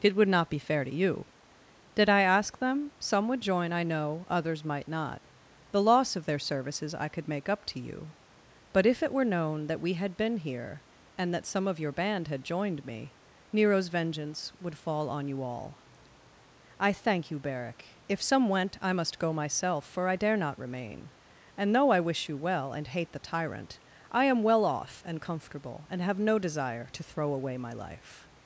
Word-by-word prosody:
It 205 -1 +6
would 210 -1 +6
not 175 -3 +4
be 150 - -3
fair 145 +2 0
to 135 +1 -8
you. 185 +6 +1 0.7
Did 210 -1 +6
I 200 0 +9
ask 195 +2 +5
them 275 +3 -1
some 205 0 +1
would 255 0 0
join, 180 -5 +1
I 170 0 +1
know, 160 0 -2
others 165 -3 -1
might 145 -3 -4
not. 160 -1 -5 0.5
The 200 -1 +4
loss 240 +3 +6
of 180 -4 -5
their 150 -2 0
services 145 +2 -4
I 150 - -3
could 160 +1 -8
make 150 -2 -4
up 205 +1 -1
to 130 - -5
you; 155 +5 -12 0.6
but 190 +1 +6
if 240 +4 +5
it 310 -4 0
were 270 0 +3
known 160 -8 0
that 160 +1 -2
we 175 +2 0
had 190 0 -4
been 225 +2 +1
here, 145 - -8 0.3
and 180 -2 -1
that 170 - -3
some 195 -1 -1
of 190 -4 -1
your 150 -2 -3
band 180 +2 -1
had 140 -3 -5
joined 170 -2 -3
me, 130 +1 -11 0.4
Nero's 205 -4 +5
vengeance 160 -3 -3
would 175 -4 -8
fall 150 -2 -3
on 145 -1 -4
you 135 -1 -5
all." 120 -2 -9 1.0
"I 200 +1 +5
thank 195 - 0
you, 155 - -5
Beric; 125 -4 -8
if 200 - 0
some 265 -4 +5
went 190 0 +1
I 185 -1 +1
must 165 -4 -1
go 165 -2 +1
myself, 150 +1 0
for 180 +3 -2
I 185 - +3
dare 210 +3 +2
not 145 -9 -2
remain, 125 -3 -10 0.4
and 200 +3 +2
though 275 +2 +7
I - - +7
wish 170 -2 -1
you 155 -3 -5
well, 155 -3 -2
and 150 0 -6
hate 165 +5 -4
the 145 - -8
tyrant, 165 +1 -5 0.3
I 250 +3 +5
am 255 -4 +5
well 220 0 +6
off - - -3
and 165 -3 -7
comfortable, 145 -5 -9
and 185 -1 -4
have 195 +2 0
no 215 +1 +3
desire 135 - -4
to 165 - -8
throw 150 -2 -3
away 135 -1 -4
my 125 -2 -8
life." 120 - -14
170 Hz, 205 wpm, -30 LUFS, 150-200 Hz, 1.0 s, I